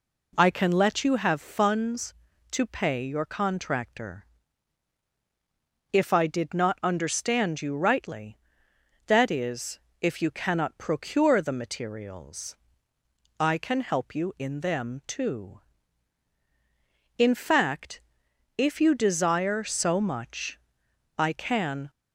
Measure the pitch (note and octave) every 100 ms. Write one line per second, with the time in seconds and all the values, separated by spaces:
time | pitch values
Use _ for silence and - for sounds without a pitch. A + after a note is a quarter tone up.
0 | _ _ _ - F3+ - F3+ F3 G3+ -
1 | C#4 B3+ F#3+ D#3 - - G#3 G#3+ A3+ A#3+
2 | - - _ _ _ - - - F3 B2+
3 | C3 D3 D#3 - G3 F#3 - C3 A#2 -
4 | A2 F2+ - _ _ _ _ _ _ _
5 | _ _ _ _ _ _ _ _ _ G3
6 | F#3 F3 E3 E3+ D#3+ F3 F3+ - F3+ F3
7 | D#3+ - - A#3+ G3 D3+ C#3+ C#3+ F#3 C4
8 | - A2 G#2+ - _ _ _ _ _ _
9 | - A3 B3 D3 A#2+ A#2+ - - _ _
10 | F3 - D#3+ - - E3+ D3 - - D3+
11 | - D4 D4+ A#3 D3 B2+ A#2+ - A2+ G#2+
12 | G2+ F#2 C#2+ E2+ - - _ _ _ _
13 | _ _ _ _ D#3 E3 - B3+ B3 C#3
14 | - D3+ F3+ - C3+ C#3+ F3 D3+ A#2+ C3
15 | - - B3+ B2 G2 G2 _ _ _ _
16 | _ _ _ _ _ _ _ _ _ _
17 | _ - A#3+ B3 - D#4 D#3+ C#3+ - -
18 | _ _ _ _ _ - C#4+ - D#4 C4
19 | G#3+ E3+ F3 E3+ F#3+ G#3+ G#3+ - F3 F3+
20 | G#3 A#2+ A#2 - - - _ _ _ _
21 | _ - D#3 D#3+ - A#3+ D#3+ C#3 C#3+ _
22 | _